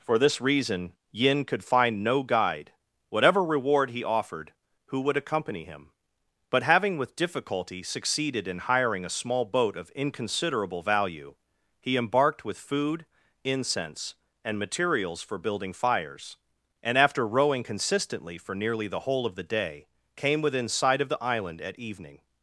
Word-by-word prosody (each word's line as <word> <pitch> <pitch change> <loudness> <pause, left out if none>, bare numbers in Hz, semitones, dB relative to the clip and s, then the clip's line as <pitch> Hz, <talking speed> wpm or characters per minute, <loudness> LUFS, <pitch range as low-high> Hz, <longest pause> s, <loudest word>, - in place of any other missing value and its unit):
For - - +3
this 145 0 +4
reason 120 -10 +1 0.2
Yin 135 +5 +3
could - - -4
find 120 -5 +3
no 130 +5 +2
guide, 130 - +1 0.4
whatever 195 +1 +6
reward 145 -4 +2
he 120 0 -5
offered, 105 -9 -3 0.3
who 135 - -4
would 145 +1 +1
accompany 155 - -3
him; - - -17 0.6
but 130 0 +3
having 190 +6 +5
with 130 -3 -6
difficulty 95 - -4
succeeded 150 0 -1
in 90 -1 -6
hiring 120 -5 +1
a 90 - -4
small 125 0 -1
boat 105 -1 +1
of 90 -1 -11
inconsiderable 115 - -2
value, 90 -9 -1 0.5
he 130 +1 0
embarked 130 +6 +2
with - - -7
food, 150 +3 -3 0.4
incense, 130 -12 -3 0.3
and 110 -1 -3
materials 105 - -1
for - - -7
building 100 -3 -5
fires, 125 +6 -2 0.5
and 120 +3 +2
after 140 -4 +6
rowing 135 +2 +3
consistently 105 - -2
for 90 +3 -9
nearly 110 +1 -2
the - - -5
whole 130 -2 -1
of 95 - -6
the 95 - -8
day, 80 -6 -3 0.3
came 150 +2 +1
within 130 -6 0
sight 130 +3 +3
of 140 - 0
the - - -3
island 105 -10 -3
at 95 - -8
evening. 105 -11 -12
125 Hz, 155 wpm, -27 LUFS, 100-140 Hz, 0.6 s, whatever